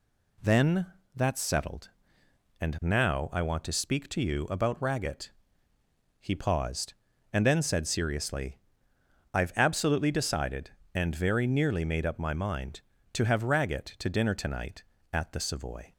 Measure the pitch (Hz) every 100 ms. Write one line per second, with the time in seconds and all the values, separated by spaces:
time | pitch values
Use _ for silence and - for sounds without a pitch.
0 | _ _ _ _ 104 113 147 180 180 -
1 | _ 127 127 - - 76 - - - _
2 | _ _ _ _ _ _ 82 78 85 107
3 | 120 69 80 90 80 80 - - - 135
4 | - - 101 71 - 95 113 - 131 135
5 | 78 69 - _ _ _ _ _ _ _
6 | _ _ - 90 - 82 62 64 - -
7 | _ _ _ 104 110 160 147 85 78 -
8 | 80 73 - 71 65 - _ _ _ _
9 | _ _ _ 98 90 - 135 156 156 143
10 | 147 151 - 80 67 67 - - - 90
11 | 85 80 92 113 123 135 151 92 80 80
12 | 80 78 80 76 101 76 67 - _ _
13 | _ - 113 117 117 147 123 69 - -
14 | 95 101 113 95 78 64 - - - _
15 | _ 82 82 - - 69 65 60 -